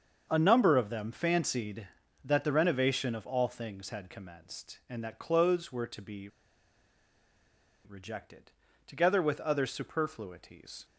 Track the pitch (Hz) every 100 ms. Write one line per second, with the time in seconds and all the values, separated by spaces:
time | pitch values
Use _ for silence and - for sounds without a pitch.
0 | _ _ _ 160 165 247 202 135 104 113
1 | 107 - 170 170 147 127 107 101 101 _
2 | _ _ 127 147 147 143 175 131 131 131
3 | 127 113 - 127 123 - 117 98 95 104
4 | 92 - 92 85 82 - - - _ 120
5 | 113 - - 165 175 180 160 123 117 -
6 | 101 101 101 _ _ _ _ _ _ _
7 | _ _ _ _ _ _ _ _ 107 98
8 | 95 104 - - - _ _ _ - 139
9 | 175 190 151 135 156 143 131 - 127 -
10 | 156 - 98 87 - 87 - - -